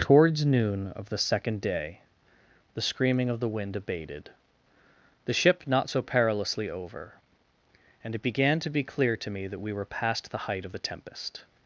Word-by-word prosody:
Towards 150 +1 +7
noon 105 -7 +2
of 105 -1 -11
the 105 - -3
second 110 +1 0
day - - -3 0.7
the - - -6
screaming 125 -1 +2
of 120 -1 -2
the 120 - 0
wind 105 -3 -5
abated; 80 -7 -7 0.9
the - - -1
ship 180 +1 +6
not 130 0 +2
so 130 - +1
perilously 110 -4 +1
over, 90 -2 -10 0.9
and 115 0 -6
it 110 - -5
began 135 +6 +3
to 160 -1 -4
be 145 -2 0
clear 125 -5 +1
to 105 - -7
me 95 -1 -6
that 100 0 -9
we 105 0 -5
were 100 0 -4
past 115 +2 -2
the - - -5
height 100 -3 -3
of 95 - -11
the - - -8
tempest. - - -8
115 Hz, 180 wpm, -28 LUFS, 100-130 Hz, 0.9 s, Towards